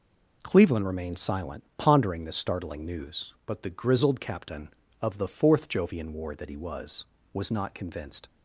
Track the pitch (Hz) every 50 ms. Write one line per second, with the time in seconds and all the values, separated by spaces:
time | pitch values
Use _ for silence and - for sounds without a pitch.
0 | _ _ _ _ _ _ _ _ - - - 185 214 175 127 110 98 92 92 92
1 | 90 90 87 - - - 101 95 87 69 73 - _ _ _ - - 151 147 143
2 | 117 98 85 82 82 80 - - - - 90 90 87 78 76 73 78 87 87 80
3 | 69 69 - - - - - _ _ - 107 - - 98 85 - - 120 127 120
4 | 135 143 135 - - - 95 87 - - 80 76 73 - _ _ _ _ _ _
5 | - 110 104 101 101 - - - - 151 156 139 - - - 98 85 - - 82
6 | 80 80 76 78 80 76 73 67 76 73 73 73 82 85 76 67 - - - -
7 | - _ _ _ _ _ _ 98 101 - 117 107 98 - _ - 101 85 - 82
8 | 76 67 - - - - _ _